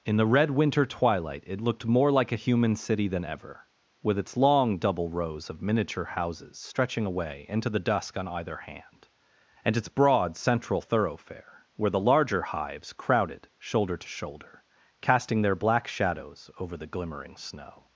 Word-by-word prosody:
In 105 -1 +1
the 110 - +5
red 140 +7 +5
winter 145 +1 +3
twilight 90 - 0
it 95 +2 -8
looked 120 +1 -2
more 125 +5 +5
like 130 -4 +3
a 110 -2 -3
human 120 -2 +3
city 105 -1 -1
than 90 -2 -3
ever, - - -11 0.3
with 105 -2 +1
its 100 - -5
long 130 -6 +5
double 85 -2 -1
rows 80 -2 -5
of 80 - -11
miniature 105 -1 -2
houses 85 -2 -5
stretching 125 -3 -2
away 80 -7 -5
into 110 +4 -2
the 105 -2 -1
dusk 90 - -2
on 95 0 -5
either 85 -2 -7
hand, - - -18 0.5
and 115 +1 +2
its 115 - -3
broad 135 -12 +4
central 120 +5 0
thoroughfare, - - -4
where - - +1
the - - +1
larger - - +4
hives - - -7
crowded - - 0
shoulder 100 -6 -1
to - - -15
shoulder, - - -11 0.4
casting 120 -3 +3
their 100 -2 +3
black 110 +5 +2
shadows 90 -6 -4
over 90 -2 -7
the 80 - -11
glimmering 80 -4 -9
snow. - - -14
105 Hz, 170 wpm, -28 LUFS, 85-120 Hz, 0.5 s, the